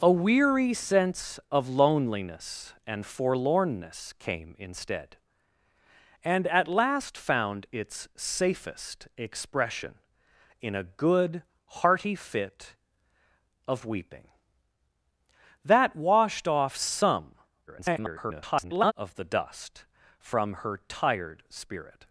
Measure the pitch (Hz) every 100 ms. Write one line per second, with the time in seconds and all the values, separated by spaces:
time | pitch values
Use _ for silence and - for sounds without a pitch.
0 | 170 180 190 247 285 262 254 220 - 196
1 | 185 180 - - _ 143 127 131 143 151
2 | 123 104 92 78 - - - - - 104
3 | 101 - 127 127 131 175 185 104 - -
4 | - - - 85 80 87 95 90 - 90
5 | 73 - _ _ _ _ _ _ _ -
6 | _ _ 165 185 180 175 156 185 254 277
7 | - - - 127 104 101 - 120 104 -
8 | - - - - 185 180 - - - -
9 | - - 113 - - 135 120 - - -
10 | _ _ _ _ _ _ 117 101 87 -
11 | 156 180 180 170 _ _ _ - 175 185
12 | 208 196 - 113 98 _ - _ _ _
13 | _ _ _ _ _ _ - 127 113 104
14 | 85 64 _ _ _ _ _ _ _ _
15 | _ _ _ _ _ _ 139 226 254 160
16 | 160 214 214 - 175 147 135 - - -
17 | 202 107 71 _ _ _ - - - 165
18 | 107 80 113 78 - 147 90 175 214 -
19 | 98 - 87 104 67 - - - - _
20 | - _ - 117 104 95 113 98 _ -
21 | 147 107 82 78 _ - - 92 73 _
22 | -